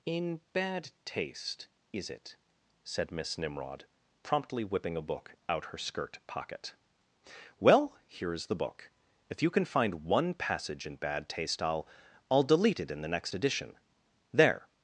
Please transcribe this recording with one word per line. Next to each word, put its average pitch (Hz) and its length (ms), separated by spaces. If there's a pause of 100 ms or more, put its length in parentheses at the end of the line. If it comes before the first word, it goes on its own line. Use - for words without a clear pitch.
"In 170 340 (140)
bad 185 360 (160)
taste, - 600 (260)
is 92 160
it?" - 260 (480)
said - 280
Miss 82 260
Nimrod, 71 480 (380)
promptly 131 400
whipping 92 340
a 80 40
book 76 340 (120)
out 80 180
her - 120
skirt - 480
pocket. - 480 (840)
"Well, 190 360 (120)
here 87 260
is 82 140
the 107 80
book. - 340 (400)
If - 140
you 165 80
can 190 140
find 101 380
one 110 300
passage 78 540
in 73 80
bad 73 340
taste - 320
I'll 80 260 (440)
I'll 135 100
delete 165 380
it 85 100
in 73 120
the 78 60
next 82 280
edition. 92 420 (560)
There!" 127 380 (140)